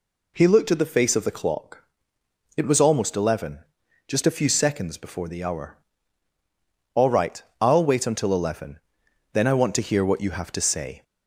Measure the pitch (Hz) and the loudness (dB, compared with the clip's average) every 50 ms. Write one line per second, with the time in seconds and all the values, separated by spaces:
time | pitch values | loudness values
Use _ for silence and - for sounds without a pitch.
0 | _ _ _ _ _ _ _ - 170 175 202 220 214 - 175 156 156 - - 123 | _ _ _ _ _ _ _ 4 4 6 6 4 4 2 0 -2 -2 0 2 2
1 | 123 120 - 110 - 107 - - - 85 78 - - _ - - _ _ _ _ | 2 2 0 0 -2 -4 -6 -2 -4 -2 -4 -4 -8 _ -20 -20 _ _ _ _
2 | _ _ _ _ _ _ _ _ _ _ _ - - 120 147 - 143 151 160 135 | _ _ _ _ _ _ _ _ _ _ _ -6 -2 0 2 4 4 4 4 2
3 | 101 - - 101 101 110 113 107 87 76 73 73 - _ _ _ _ _ _ _ | -2 -4 -4 -2 0 0 0 -2 -4 -10 -12 -14 -20 _ _ _ _ _ _ _
4 | _ - - 131 - - - - 156 135 - - - 147 147 - 92 82 80 - | _ -6 -6 -2 -2 -2 -2 0 -2 0 0 0 0 -2 -2 -4 -10 -10 -10 -12
5 | - - - 90 87 82 85 85 90 90 87 80 73 - - _ _ _ _ _ | -16 -12 -10 -10 -8 -8 -8 -6 -6 -6 -6 -6 -10 -14 -16 _ _ _ _ _
6 | _ _ _ _ _ _ _ _ _ _ _ _ _ _ _ _ _ _ _ 117 | _ _ _ _ _ _ _ _ _ _ _ _ _ _ _ _ _ _ _ 2
7 | 127 131 120 98 87 - - - _ _ _ _ 110 120 143 170 170 143 131 120 | 2 4 4 2 0 0 -6 -14 _ _ _ _ 2 4 4 4 4 2 0 0
8 | - 120 110 - 107 101 98 90 85 82 78 - 73 71 71 - _ _ _ _ | 0 -4 -4 -2 -2 0 0 0 -2 -4 -6 -8 -14 -16 -18 -20 _ _ _ _
9 | _ _ _ _ _ _ _ 127 120 131 135 131 127 107 - - 110 - 110 101 | _ _ _ _ _ _ _ 0 0 2 2 2 0 2 0 -4 -2 0 0 0
10 | 95 95 98 - 98 95 85 95 85 - - - - - - 82 71 65 67 - | 2 2 0 0 -2 -6 -6 -6 -12 -10 -8 -6 -4 -4 -4 -6 -8 -12 -14 -16
11 | _ _ _ _ _ | _ _ _ _ _